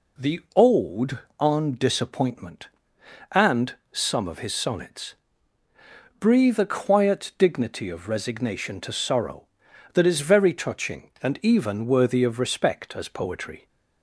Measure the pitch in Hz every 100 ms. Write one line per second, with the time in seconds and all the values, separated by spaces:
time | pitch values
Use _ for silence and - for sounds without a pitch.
0 | _ _ 135 170 _ - 247 190 87 95
1 | 131 - _ _ 151 151 156 127 131 -
2 | 123 - 131 113 92 80 - _ _ _
3 | - - - 185 208 123 123 - _ -
4 | - 127 92 80 110 - - 98 - -
5 | - _ _ _ _ _ _ _ - -
6 | _ _ 208 247 254 220 196 - - 202
7 | 202 196 - _ 185 135 117 - 98 85
8 | 92 110 123 113 120 95 - 98 - -
9 | - 127 80 71 _ _ _ - - -
10 | 175 156 143 202 196 - - - - 85
11 | - _ 131 143 220 233 113 101 117 131
12 | 127 127 123 113 123 - 151 - - -
13 | 87 - 101 87 - - _ _ _ _